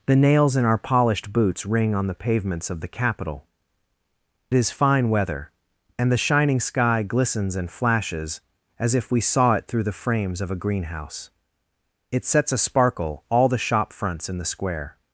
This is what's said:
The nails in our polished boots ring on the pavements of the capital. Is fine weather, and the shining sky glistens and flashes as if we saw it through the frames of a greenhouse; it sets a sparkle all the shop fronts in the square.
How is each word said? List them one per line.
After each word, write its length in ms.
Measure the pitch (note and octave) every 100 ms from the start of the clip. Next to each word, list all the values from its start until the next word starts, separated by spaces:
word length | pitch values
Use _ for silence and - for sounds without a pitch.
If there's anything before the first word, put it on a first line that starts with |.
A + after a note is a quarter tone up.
| -
The 80 |
nails 400 | C3+ C#3 D3 D3
in 100 | C3
our 140 | A#2+ A2
polished 520 | - B2+ A#2+ G#2 G#2
boots 340 | A#2 G#2 F2
ring 280 | G2 A2+ A2
on 140 | G2+ G2
the 80 |
pavements 560 | F2 A#2+ A2+ F#2+ E2+ -
of 100 | E2+
the 60 | -
capital. 580 | - B2 G#2 E2+ C#2+ _ _ _ _ _ _ _ _ _ _ _
Is 160 | B2+ A#2
fine 400 | - C#3 C#3 A#2
weather, 400 | G#2+ F2+ C#2+ C#2+ _ _ _ _ -
and 120 | B2
the 60 | B2
shining 420 | - D3 D3 C3
sky 440 | - C3 A#2+ A2+
glistens 520 | G2+ A#2+ B2 A2+ G2
and 160 | F#2 F2
flashes 720 | - A#2+ A2+ F#2 D#2+ D#2 - _ _ _ _
as 160 | A#2
if 180 | B2 -
we 80 | B2
saw 320 | - C#3+ B2+
it 140 | G#2+ -
through 180 | A#2
the 80 | G#2
frames 480 | F#2+ - A2+ G2 F2+
of 100 | F#2
a 60 | F#2
greenhouse; 720 | G#2 G2+ D#2+ D#2+ C#2+ - - _ _ _ _ _ _ _ _
it 140 | B2+
sets 260 | - D3+ -
a 60 | B2+
sparkle 680 | - C3+ B2+ - D#2+ D2+ _
all 220 | A#2 B2+
the 80 | B2
shop 340 | - A2+ -
fronts 380 | - G2+ E2 -
in 80 | F#2
the 100 | E2+
square. 480 | - F#2+ E2 D2 _ _